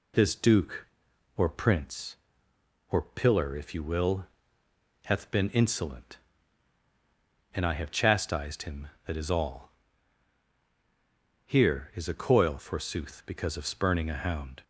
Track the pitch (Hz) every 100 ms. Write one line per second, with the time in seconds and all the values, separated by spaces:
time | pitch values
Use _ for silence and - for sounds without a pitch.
0 | _ - 101 - 117 107 85 - - _
1 | _ _ _ - 85 - - 87 69 -
2 | - - _ _ _ _ _ _ _ 87
3 | - - 127 98 71 71 76 82 76 85
4 | 90 95 92 _ _ _ _ _ _ _
5 | - 101 - 104 98 120 117 - 80 64
6 | - - _ _ _ _ _ _ _ _
7 | _ _ _ _ _ - 87 82 82 -
8 | 110 104 - 76 73 - - 71 73 _
9 | - 80 78 85 73 - - _ _ _
10 | _ _ _ _ _ _ _ _ _ _
11 | _ _ _ _ _ 139 101 69 - -
12 | 85 82 - 123 85 71 - - - 90
13 | 73 - - - 85 78 - - 95 87
14 | 80 76 90 80 67 65